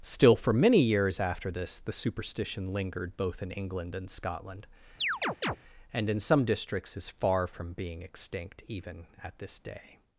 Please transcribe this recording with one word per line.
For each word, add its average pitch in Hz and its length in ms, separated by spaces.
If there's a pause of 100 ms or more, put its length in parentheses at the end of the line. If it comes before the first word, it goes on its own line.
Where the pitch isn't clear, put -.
Still 120 320
for 110 180
many 202 260
years 101 400
after 92 320
this 85 280
the - 120
superstition - 800
lingered 95 460
both 95 240
in 92 100
England 90 440
and 95 140
Scotland, 95 580 (1300)
and 107 160
in 104 100
some 143 260
districts 101 520
is - 120
far 95 380
from 87 260
being 87 280
extinct - 680
even 87 380 (180)
at 90 140
this - 220
day. - 400 (180)